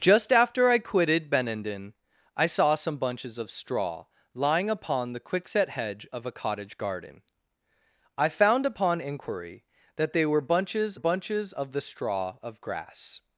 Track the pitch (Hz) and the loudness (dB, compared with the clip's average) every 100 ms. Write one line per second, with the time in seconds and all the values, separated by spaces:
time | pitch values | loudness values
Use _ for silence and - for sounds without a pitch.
0 | 180 214 - 240 240 - 247 240 - 196 | 6 6 6 4 4 4 4 4 2 2
1 | 160 160 147 139 120 110 104 101 101 _ | 4 2 2 0 0 -4 -4 -8 -12 _
2 | _ _ _ - 165 - 151 151 - 143 | _ _ _ -2 0 4 4 4 0 -2
3 | 127 123 123 113 110 - - 123 92 82 | -4 -4 -8 -8 -6 -6 -2 -2 -2 -4
4 | 87 _ _ 120 143 165 202 220 - 131 | -14 _ _ -2 2 2 0 -4 -2 -2
5 | 123 120 - 185 - 214 180 135 110 101 | -2 -8 -4 -4 0 0 0 -2 -4 -6
6 | - 123 123 - 113 104 104 - 104 92 | -10 -8 -8 -4 -4 -4 -8 -6 -6 -6
7 | 82 73 _ _ _ _ _ _ _ _ | -10 -20 _ _ _ _ _ _ _ _
8 | _ - 156 - 208 254 269 214 185 170 | _ -2 -2 4 4 6 0 0 0 0
9 | 139 143 - 95 87 90 _ _ _ - | -4 -8 -6 -8 -8 -14 _ _ _ -4
10 | 156 165 156 151 135 170 190 220 214 185 | 0 2 4 2 4 0 2 -2 -4 0
11 | 165 185 - 214 202 143 139 139 - - | 0 0 -2 -4 -4 -8 -4 -4 -6 -4
12 | 120 98 92 - 117 110 - 87 - - | -4 -2 -4 -8 -14 -10 -8 -8 -8 -8
13 | - - _ | -6 -6 _